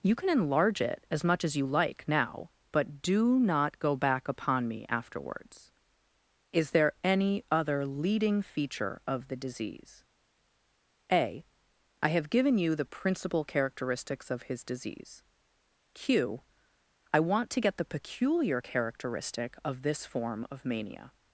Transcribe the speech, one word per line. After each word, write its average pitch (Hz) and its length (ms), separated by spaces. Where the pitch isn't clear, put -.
You 208 120
can 370 140
enlarge 190 520
it - 300
as 156 120
much 175 220
as 143 100
you 139 100
like 147 420
now, 147 420
but 143 300
do 226 360
not 160 400
go 147 180
back 131 320
upon 131 400
me 110 220
afterwards. - 840
Is 160 200
there 151 220
any 196 480
other 151 340
leading 202 560
feature 135 640
of 131 220
the 135 80
disease? 127 680
A. 113 340
I 151 80
have 156 220
given 254 260
you 165 180
the 147 140
principal 180 540
characteristics 135 880
of 123 120
his 127 200
disease. - 600
Q. 127 480
I 151 60
want 196 320
to 254 100
get 208 160
the 165 80
peculiar 247 720
characteristic 120 1080
of 131 160
this 147 240
form 117 440
of 135 140
mania. 110 480